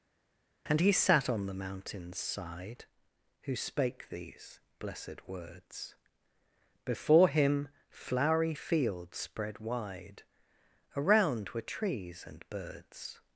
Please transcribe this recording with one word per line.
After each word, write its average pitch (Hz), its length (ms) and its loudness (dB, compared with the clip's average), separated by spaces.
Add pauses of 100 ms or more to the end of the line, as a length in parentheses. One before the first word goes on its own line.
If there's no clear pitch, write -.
(680)
And 151 120 4
he 190 100 6
sat 160 380 4
on 104 180 0
the 98 60 -4
mountain's 95 680 -6
side, 90 680 -8 (580)
Who 135 120 -2
spake - 540 -2
these - 500 -10 (200)
blessed - 500 -8
words, 87 680 -10 (880)
Before 156 440 6
him 143 400 4 (200)
flowery 160 680 0
fields 110 680 0
spread 107 420 -6
wide 104 640 -6 (720)
Around 147 540 4
were 117 120 -4
trees 104 680 -4
and 80 220 -12
birds. 85 720 -10 (140)